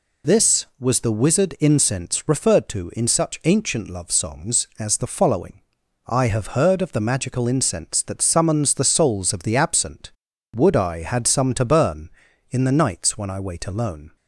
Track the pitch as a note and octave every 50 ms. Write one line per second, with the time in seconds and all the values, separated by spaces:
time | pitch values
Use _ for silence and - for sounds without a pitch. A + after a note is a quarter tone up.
0 | _ _ _ _ - C#3 G3 A3+ - - - - - _ _ _ A#2+ B2+ A#2+ -
1 | - A#2+ A2 G#2+ A#2+ D#3+ - - G3 E3+ - _ D3+ D3 D3+ C#3 - - G#2 F2+
2 | E2+ - - - - - D3+ - - A3+ G#3+ E3 A2 - - G2+ F2 - - A2
3 | A#2+ A#2 - - D#3+ - - - - D#3 G3 A3 G#3+ - - A#2+ F#2 E2 F2+ F2+
4 | F2 - - - - E2 C#2+ C#2 D#2+ G#2+ A#2+ - - _ _ - A2 G#2+ - -
5 | B2+ - - - G3 D#3 A2 F2+ F2 E2 - - _ _ _ _ _ _ _ _
6 | _ - A2+ B2+ C3 A#2 G2 A2+ G2+ - - B2+ D3 F#3 F#3+ F3 F#3+ - - A2+
7 | G#2+ A#2 B2+ C3 - C3 - B2+ A#2+ A#2+ B2+ C3+ B2 - - E2 D#2 _ - -
8 | - - G2+ - - - - E3 E3 E3 D#3 D3+ D3 - - - B2 - - -
9 | E3 C3+ G#2+ G2 F#2 - - F2+ - A2+ A2 C3 D#3+ - - - - D#2 - -
10 | - - _ _ _ _ _ _ _ _ - A2 C#3+ G3 D#3+ A#2+ F#2+ F2 E2 E2
11 | E2 - A#2+ A#2+ A2+ - - C#3+ C3 C3 A#2+ - B2+ A2+ D3 E3 C#3 F#2+ D#2 D#2
12 | D#2 - - _ _ _ _ _ _ _ - B2 C3 C3 C3+ D3+ D#3+ A2+ E2+ -
13 | - - - - G#2 F#2+ F#2+ G2 F#2+ G2 F2 E2+ - G2 F#2 G#2+ A#2+ A2 E2 D2+
14 | D2 D#2+ _ _ _